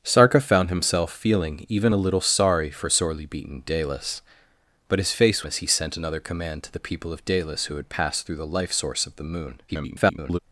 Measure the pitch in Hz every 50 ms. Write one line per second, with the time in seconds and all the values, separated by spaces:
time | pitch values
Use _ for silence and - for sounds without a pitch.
0 | _ - - 123 123 123 - 143 139 - 104 92 92 87 90 90 - - - 87
1 | 85 - - - - 110 107 98 85 78 76 65 - - 113 101 104 113 107 98
2 | 92 95 92 92 - - - - 98 95 90 82 78 73 - - - - - -
3 | 90 82 80 76 78 76 - 76 - - 71 65 64 - 80 82 78 71 69 67
4 | - - - - _ _ - _ _ _ _ _ _ _ _ _ _ _ 98 95
5 | 92 - - - 120 110 101 - - - - - 85 - - - 80 78 - 85
6 | 82 80 78 78 - - 85 85 85 82 78 73 - - - - - - 92 -
7 | - 85 82 - _ - 95 92 82 78 76 - - - 76 73 69 _ - -
8 | 80 76 - - - - 85 73 78 76 85 92 90 - - - - 71 - -
9 | - 69 - - 73 78 85 87 78 69 - - _ _ - 78 73 76 - -
10 | - - - - 76 - 87 87 _ _